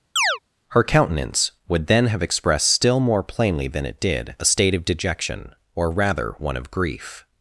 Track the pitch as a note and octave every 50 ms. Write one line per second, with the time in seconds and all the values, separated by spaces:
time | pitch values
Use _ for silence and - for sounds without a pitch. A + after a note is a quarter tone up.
0 | _ _ _ - - F#5 C#5 A4+ _ _ _ _ _ _ - A#2+ A#2 - - D#3
1 | D3+ - E2 D2 C2 A1 A#1 - - - _ _ _ - F2 E2 D#2 - G#2+ A#2
2 | B2 A#2 G#2+ F#2 E2+ - - - - E2+ D2+ D2 - - - - - B2 B2+ C3
3 | C3 A#2+ A2 G2 F2+ - - - A#2 G#2 F2 C#2+ C2+ C2 C#2 - C#2+ B1 A1 _
4 | - G2 D#2 A#1+ A#1+ - - - E2 - - - G2+ F#2+ F#2 F2 D#2+ - F2 D#2+
5 | - F#2 D#2+ - - - - G2 - - - _ _ _ _ E2+ E2+ E2 E2 G2
6 | G2+ G2+ F2+ C#2 A#1 G#1+ - - D2+ D2 C2 B1 B1 - - F#2 F2+ D#2+ A#1+ -
7 | - - - - - _ _ _